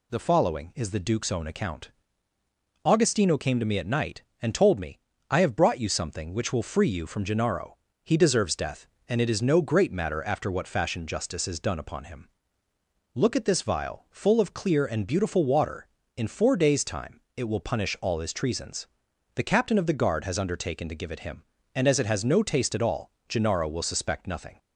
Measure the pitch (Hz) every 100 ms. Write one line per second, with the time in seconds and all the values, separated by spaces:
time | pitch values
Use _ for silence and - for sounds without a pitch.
0 | _ 117 - 175 101 76 85 - 107 104
1 | 90 110 - 92 78 - 98 69 - _
2 | _ _ _ _ _ _ _ _ 151 214
3 | 226 - 190 143 135 123 110 101 82 143
4 | 87 - _ _ 117 - 202 120 78 -
5 | _ _ _ 143 180 107 185 131 104 -
6 | 80 - 80 98 - 120 - - 190 90
7 | 80 110 95 107 117 85 - _ _ _
8 | - 160 165 123 95 - 76 76 - _
9 | _ 120 117 104 123 165 135 165 190 90
10 | 80 78 90 101 104 90 85 101 85 90
11 | 80 80 - 87 - 85 113 82 - 76
12 | 69 71 - _ _ _ _ _ _ _
13 | _ 117 214 262 214 180 - 80 69 -
14 | _ - 196 226 196 - 196 147 143 113
15 | 95 165 220 196 135 151 139 - - _
16 | _ - - - 226 240 151 143 - 78
17 | 60 - _ - 117 107 - 117 92 -
18 | 98 82 80 - 135 101 - - - _
19 | _ _ _ - - 208 - 214 170 139
20 | 113 78 98 90 95 87 92 82 82 82
21 | 87 80 82 67 _ _ _ 131 131 131
22 | 110 107 120 180 214 139 113 104 113 73
23 | - _ _ 120 110 92 78 80 - -
24 | - 78 - 85 - - _